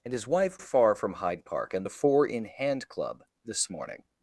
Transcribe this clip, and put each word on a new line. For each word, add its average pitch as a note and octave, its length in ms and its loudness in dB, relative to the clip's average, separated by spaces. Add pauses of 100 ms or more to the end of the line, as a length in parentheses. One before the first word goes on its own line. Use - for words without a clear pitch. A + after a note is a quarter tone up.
and B2 80 -8
his A#2 160 -6
wife D#3 340 0
far A2+ 380 4
from G2 180 -4
Hyde F2+ 320 -4
Park - 280 -4
and F#2+ 120 -2
the F#2+ 40 -6
Four C#3+ 380 4
in A2+ 180 -4
Hand C3+ 440 -4
Club B1+ 340 -8 (220)
this - 240 -4
morning. D2 340 -12 (200)